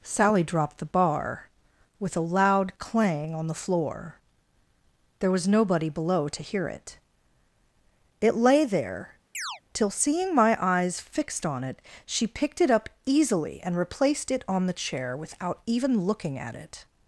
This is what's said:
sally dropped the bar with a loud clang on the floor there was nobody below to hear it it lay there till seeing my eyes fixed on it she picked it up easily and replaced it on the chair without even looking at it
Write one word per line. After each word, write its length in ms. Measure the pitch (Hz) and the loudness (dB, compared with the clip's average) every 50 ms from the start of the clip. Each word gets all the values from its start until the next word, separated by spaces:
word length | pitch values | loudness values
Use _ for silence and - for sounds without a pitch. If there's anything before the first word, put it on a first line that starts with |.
| _ | _
sally 400 | - - - 208 208 214 190 165 | -6 0 2 4 4 4 2 2
dropped 360 | - 175 165 151 147 - - | 2 0 0 0 0 -4 -10
the 60 | 170 | -10
bar 640 | 156 - 185 185 165 147 143 - - 120 - - _ _ _ _ _ _ _ _ _ _ _ | -2 2 2 4 4 2 0 -4 -4 -6 -8 -12 _ _ _ _ _ _ _ _ _ _ _
with 180 | 208 180 - | -6 -4 -2
a 80 | 175 165 | -2 -2
loud 480 | 165 175 190 196 196 196 196 190 190 - _ | 0 2 4 4 4 4 2 0 -2 -6 _
clang 560 | - - - 226 220 190 160 147 151 160 160 | -12 -2 0 2 2 2 0 -2 -4 -6 -6
on 100 | 160 160 | -4 -4
the 80 | 160 156 | -4 -6
floor 640 | - - - 185 170 156 120 110 110 - 165 - _ _ _ _ _ _ _ _ _ _ _ _ _ _ _ _ _ _ _ _ _ | -6 -2 0 0 0 0 -2 -4 -8 -12 -14 -16 _ _ _ _ _ _ _ _ _ _ _ _ _ _ _ _ _ _ _ _ _
there 120 | - 185 | 0 2
was 160 | 185 185 165 | 2 2 2
nobody 420 | 196 208 214 226 180 185 160 160 160 | 4 4 4 4 4 2 0 0 -2
below 380 | 143 175 160 170 185 175 143 | -4 -4 -2 0 0 0 0
to 160 | 151 - - 147 | -2 -6 -10 -10
hear 240 | - - 196 170 | -6 -4 -4 -4
it 300 | - - - _ - - _ _ _ _ _ _ _ _ _ _ _ _ _ _ _ _ _ _ _ _ _ _ _ _ _ | -4 -8 -10 _ -20 -20 _ _ _ _ _ _ _ _ _ _ _ _ _ _ _ _ _ _ _ _ _ _ _ _ _
it 160 | - 220 - | 0 0 2
lay 300 | 233 233 247 277 302 311 | 4 6 6 6 6 4
there 460 | 233 202 160 113 92 95 90 - - - _ _ _ _ - - - - - _ _ | 2 0 -2 -2 -2 -8 -10 -10 -14 -20 _ _ _ _ -12 -12 -12 -12 -14 _ _
till 180 | _ - 226 202 | _ -2 -2 -2
seeing 460 | - - - 294 294 349 370 381 339 | 0 0 0 0 0 0 0 2 4
my 220 | 262 220 226 226 - | 4 6 6 4 2
eyes 400 | - 185 180 180 180 180 175 - | 0 0 2 2 0 -2 -4 -8
fixed 460 | - - - - 294 - - - - | -12 -6 -4 -4 -4 -4 -6 -6 -4
on 180 | 165 139 123 131 | -4 -4 -4 -6
it 180 | 131 120 - _ - - - _ | -8 -10 -12 _ -20 -20 -20 _
she 220 | - - - 226 | -8 -4 -2 -2
picked 320 | 208 _ - 294 302 - - | -4 _ -4 -4 -4 2 0
it 120 | 359 262 | 4 4
up 180 | 233 214 - - _ _ _ | 4 2 2 -4 _ _ _
easily 560 | 269 269 302 311 - 214 170 147 - - - - | 2 2 2 4 4 2 0 0 -4 -8 -8 -4
and 140 | 185 175 | -2 0
replaced 520 | 175 175 - - - 269 277 302 - - - | -2 -2 -2 0 0 0 0 0 -2 -4 -4
it 140 | 262 254 - | -6 -4 -2
on 180 | - 190 190 185 | -2 -2 0 0
the 80 | 180 175 | -2 -2
chair 420 | - - - - 135 127 123 127 | -4 -6 -6 -6 -6 -6 -6 -8
without 460 | 147 160 - - _ 190 180 - - _ | -8 -10 -12 -12 _ -6 -6 -6 -6 _
even 360 | - 233 240 254 269 247 214 | -2 -2 0 2 2 2 2
looking 360 | 170 185 208 - - 160 135 | 2 0 -2 -2 -4 -6 -6
at 180 | 127 - 120 - | -6 -10 -10 -12
it 300 | - - - - - - _ _ _ _ | -14 -16 -16 -18 -20 -20 _ _ _ _